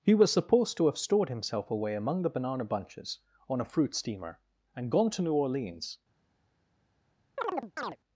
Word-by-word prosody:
He 210 - +8
was 215 -3 +8
supposed 225 +5 +4
to 165 - +5
have 150 - +2
stored 205 -2 +3
himself 110 -4 -4
away 105 -1 -2
among 135 - -1
the 165 - +2
banana 130 -2 -3
bunches 105 -3 -6 0.3
on 130 -1 -1
a 120 - -1
fruit 145 +3 0
steamer, 95 -8 -5 0.4
and 125 -1 -6
gone 220 - +4
to 195 -3 -2
New 160 -2 0
Orleans. 130 - -2
130 Hz, 155 wpm, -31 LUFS, 110-180 Hz, 0.4 s, He